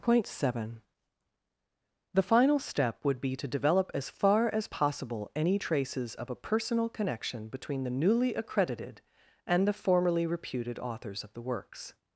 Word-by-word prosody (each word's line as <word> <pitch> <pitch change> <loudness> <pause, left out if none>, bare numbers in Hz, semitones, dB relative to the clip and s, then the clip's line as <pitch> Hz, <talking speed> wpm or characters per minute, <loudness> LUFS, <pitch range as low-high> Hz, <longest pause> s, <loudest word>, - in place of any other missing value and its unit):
Point 235 -2 +4
seven. 115 -4 -3 1.3
The 195 - +6
final 245 +9 +6
step 140 - -2
would 135 -3 +1
be 130 0 -2
to 140 - -5
develop 150 +8 +2
as 140 -1 -3
far 210 +4 +4
as 215 -1 -1
possible 135 -7 -3
any 175 +6 +2
traces 135 - -2
of 120 +2 -8
a 125 - -4
personal 230 - 0
connection 120 - -4
between 135 +2 -5
the 125 0 -3
newly 230 - +3
accredited 225 - -2 0.5
and 180 +2 +4
the 205 - +3
formerly 180 -4 +2
reputed 125 -8 -4
authors 115 -4 -6
of 105 - -18
the 120 - -10
works. 125 0 -7
145 Hz, 155 wpm, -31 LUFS, 125-200 Hz, 1.3 s, The